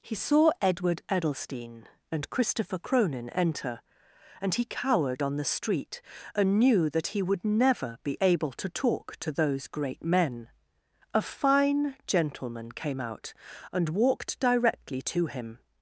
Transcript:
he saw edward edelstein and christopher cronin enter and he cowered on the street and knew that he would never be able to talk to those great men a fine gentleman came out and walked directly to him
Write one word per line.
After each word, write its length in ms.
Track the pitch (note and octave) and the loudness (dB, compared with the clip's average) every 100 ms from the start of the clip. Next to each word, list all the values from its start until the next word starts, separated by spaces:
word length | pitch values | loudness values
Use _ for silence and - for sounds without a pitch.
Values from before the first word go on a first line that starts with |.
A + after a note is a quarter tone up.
he 140 | - | -6
saw 360 | G#3+ - D4 D#4 - | -8 2 6 6 4
edward 420 | F#3+ F3 F3+ E3+ - | 0 2 0 -2 -2
edelstein 760 | F#3 D#3+ C3+ - B2+ A#2 A#2 - _ _ | 0 0 -2 -8 -8 -8 -12 -18 _ _
and 180 | D#3+ - | -6 -4
christopher 500 | - B3+ - G3 F3+ | -2 -2 -2 -4 -6
cronin 500 | - C4 F#3+ C3 A#2+ | 0 2 2 -2 -4
enter 520 | F#3 F3 D3 C3+ A#2 _ _ _ _ - - | 0 0 0 -6 -8 _ _ _ _ -20 -6
and 140 | F#3+ | -4
he 100 | E3+ | -2
cowered 580 | A#3+ - C4 G#3+ C#3 B2+ | -4 -4 0 2 2 0
on 140 | C#3 | -2
the 100 | C#3+ | -2
street 560 | C#3+ - - E3 - - - - - | -4 -4 -2 -2 -4 -14 -16 -18 -6
and 240 | - F#3+ G3+ | 0 2 4
knew 300 | B3+ G#3+ D#3 | 6 6 4
that 200 | D#3+ - | 0 -2
he 120 | G3+ | -2
would 220 | F3+ G3 | 0 0
never 540 | G#3+ G#3+ C4 - A#2+ A#2 | 0 4 4 2 -4 -6
be 120 | C#3+ - | -6 2
able 320 | F#3+ F3 D3 | 2 4 0
to 160 | - F3+ | -4 -8
talk 480 | - C4 E3 - - | 0 0 0 -6 -8
to 160 | - | -4
those 340 | C#3+ D3+ C3+ - | 0 0 0 -4
great 360 | D3+ C#3 - | -4 -4 -2
men 460 | E3 F#3 D#3 A#2+ A2+ _ _ _ _ _ _ | 0 2 2 -2 -12 _ _ _ _ _ _
a 80 | A3 | -2
fine 760 | - - C#4 C#4 C#4+ C#4+ C#4+ C4 - | -2 0 4 4 4 2 -2 -6 0
gentleman 640 | F3+ D3+ - B2 A#2 A#2 | 0 0 -4 -8 -6 -10
came 300 | - D#3 C3 | -6 -4 -4
out 320 | A#2+ A2 - - - - - | -6 -8 -12 -18 -20 -18 -6
and 160 | F#3 D#3+ | -2 0
walked 520 | F3 B3+ - - - | 2 2 2 -4 -2
directly 600 | B3 B3 A#3 - - C3 | 2 4 2 -2 -8 -6
to 240 | - F3 | -4 -2
him 320 | E3 C3+ A2+ A2+ _ _ | -2 -4 -8 -12 _ _